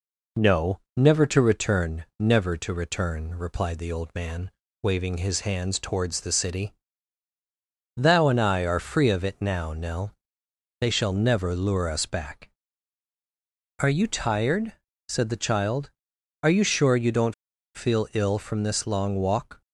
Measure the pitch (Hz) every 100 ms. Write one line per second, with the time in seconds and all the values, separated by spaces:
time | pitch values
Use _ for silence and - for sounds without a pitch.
0 | _ _ _ - 107 87 85 98 _ -
1 | 139 156 147 143 120 104 - 98 85 82
2 | - _ 107 117 90 85 - 87 85 -
3 | 87 80 80 87 87 - 87 82 85 82
4 | 82 90 85 85 92 _ _ _ 104 92
5 | 92 87 98 90 107 95 90 - - 95
6 | 90 - 87 - 90 92 101 _ _ _
7 | _ _ _ _ _ _ _ _ _ -
8 | 143 170 151 120 107 95 87 87 - 160
9 | 131 95 95 - 101 90 80 78 85 85
10 | 101 _ _ _ _ _ _ _ 120 -
11 | 104 95 117 113 90 90 101 95 85 78
12 | - 85 71 - - _ _ _ _ _
13 | _ _ _ _ _ _ _ - 139 147
14 | 220 - 120 107 117 185 220 - _ _
15 | - - 113 117 - 107 101 131 143 _
16 | _ _ _ _ 151 190 196 - 139 123
17 | 117 117 117 113 _ _ _ - - 113
18 | 104 110 101 101 - 110 104 - - 101
19 | 101 98 95 110 - - _